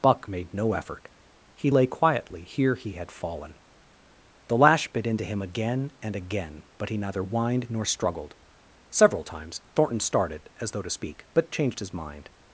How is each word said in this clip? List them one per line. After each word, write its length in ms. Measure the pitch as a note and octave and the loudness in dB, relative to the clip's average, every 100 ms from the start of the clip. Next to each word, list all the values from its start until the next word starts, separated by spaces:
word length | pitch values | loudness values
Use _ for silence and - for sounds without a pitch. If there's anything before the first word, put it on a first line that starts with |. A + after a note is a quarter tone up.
Buck 280 | - A#2 - | 6 4 0
made 280 | F#2 E2+ | -8 -6
no 180 | G2 A2 | -2 -2
effort. 360 | F#2 - D2 - _ _ _ - | -2 -6 -14 -16 _ _ _ -20
He 160 | - C#3+ | -2 2
lay 180 | C3+ B2+ | 4 4
quietly 560 | - D#3+ C3+ - F2 | 4 2 2 -4 -14
here 320 | F2 - C3 | -8 0 0
he 180 | B2+ G#2+ | 0 -6
had 180 | F2+ F2 | -10 -12
fallen. 440 | - E2+ E2 D2 - _ - - _ _ - - _ - | -8 -8 -8 -12 -18 _ -20 -20 _ _ -20 -20 _ -2
The 80 | A#2 | 6
lash 360 | D3 D#3+ - | 8 8 0
bit 140 | B2 A2+ | -4 -2
into 180 | A2 | -2
him 160 | G2+ G#2 | -2 -4
again 520 | F#2+ F2+ A2+ B2+ C#3 - | -4 -2 -2 -2 -4 -8
and 120 | G#2+ | -6
again, 500 | G2+ F2+ G2+ D#2+ D#2 - _ | -6 -4 -6 -6 -12 -18 _
but 100 | G#2 | -4
he 80 | A2 | -4
neither 260 | G2 F#2+ | -4 -4
whined 440 | F#2+ A2+ A#2 B2 A#2 | -2 0 2 0 -2
nor 140 | A2+ | -4
struggled. 500 | G#2 - F#2 E2 D2 - - _ _ _ _ | -2 0 0 -2 -12 -16 -20 _ _ _ _
Several 340 | - G#3 E2+ | 4 6 4
times 360 | D2+ D#2+ D#2+ - - | -6 -10 -10 -14 -2
Thornton 260 | - D3+ A2+ | 2 2 0
started, 500 | - A#2+ F2 D#2 - - | 0 0 0 -4 -12 -10
as 120 | A2+ | -6
though 100 | G#2 | -6
to 80 | F2 | -6
speak, 360 | - D#2+ - - | -6 -8 -10 0
but 180 | - D#3+ | 0 0
changed 280 | - C#3 - | -2 -2 -2
his 140 | G2+ | -10
mind. 380 | F2 D2+ D2 - _ _ | -8 -10 -12 -18 _ _